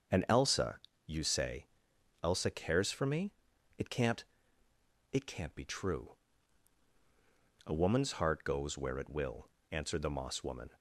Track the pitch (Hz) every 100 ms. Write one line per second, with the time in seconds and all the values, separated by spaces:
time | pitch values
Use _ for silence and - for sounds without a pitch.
0 | _ 95 - 120 139 - 58 - - _
1 | - 78 73 - 64 64 - _ _ _
2 | _ _ 82 92 - - - 82 101 -
3 | 139 151 202 _ _ _ _ - - -
4 | 117 117 - _ _ _ _ _ _ _
5 | _ 135 - - 76 - 69 - 98 71
6 | 60 - _ _ _ _ _ _ _ _
7 | _ _ _ _ _ _ - 80 90 123
8 | 139 - 82 78 - 71 71 71 67 65
9 | 65 76 67 57 - _ _ 80 73 82
10 | 76 71 65 - 69 64 62 -